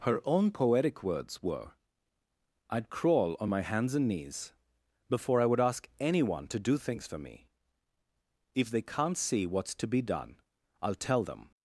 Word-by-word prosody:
Her 120 -2 +2
own 185 +8 +5
poetic 130 -2 +3
words - - -4
were: - - -5 1.0
"I'd 115 0 -3
crawl 160 - +3
on 105 -1 -1
my 100 -1 +1
hands 110 +7 -1
and 140 -3 +3
knees 75 -10 -4 0.6
before 125 0 +2
I - - +5
would 120 +1 +4
ask 125 0 +2
anyone 160 +4 +1
to 115 - -3
do 130 +7 +3
things 125 -5 -6
for 80 - -9
me. 70 -2 -15 1.1
If 130 -3 +1
they 115 -1 0
can't 155 +5 -1
see 95 -10 +1
what's 95 +2 -2
to 115 - -4
be 125 +3 +2
done, - - -5 0.4
I'll - - 0
tell - - +1
them." - - -10
120 Hz, 170 wpm, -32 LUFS, 110-135 Hz, 1.1 s, own